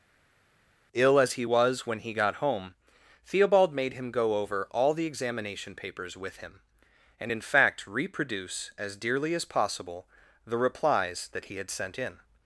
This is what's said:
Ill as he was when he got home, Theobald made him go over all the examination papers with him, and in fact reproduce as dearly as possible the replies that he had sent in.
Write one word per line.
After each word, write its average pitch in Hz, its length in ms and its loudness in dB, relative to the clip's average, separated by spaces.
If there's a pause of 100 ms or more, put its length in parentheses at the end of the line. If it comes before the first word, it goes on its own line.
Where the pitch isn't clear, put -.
(920)
Ill 135 280 6
as 127 120 4
he 120 120 -4
was 120 440 4
when 110 140 -2
he 113 120 -8
got 104 240 2
home, 107 380 -2 (500)
Theobald 190 500 6
made 131 180 -2
him 127 180 -8
go 113 260 2
over 101 340 -2
all 139 240 2
the 165 100 -2
examination 117 720 -6
papers 90 420 -10
with 95 200 -10
him, 90 240 -16 (600)
and 113 120 -4
in 113 100 -4
fact - 460 2
reproduce 113 920 -6
as 101 180 -8
dearly 135 400 -2
as 170 100 -6
possible 92 600 -2 (380)
the 117 120 -4
replies 120 720 0
that - 160 -10
he 95 120 -10
had 95 140 -8
sent 95 280 -8
in. 104 200 -8 (260)